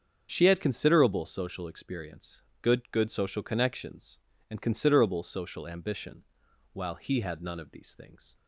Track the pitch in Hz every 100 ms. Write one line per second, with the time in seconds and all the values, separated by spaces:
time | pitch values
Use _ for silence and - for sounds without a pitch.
0 | _ _ _ - 180 190 143 123 147 165
1 | 123 92 80 - 90 - 85 - - 87
2 | 78 80 - - _ _ 117 123 _ 113
3 | 110 - 98 - - 113 127 - - -
4 | - - _ _ _ 110 120 107 151 143
5 | 110 87 - 95 87 - 78 85 104 101
6 | 110 - _ _ _ _ _ 95 90 85
7 | - 131 98 82 87 85 78 - - -
8 | - - - -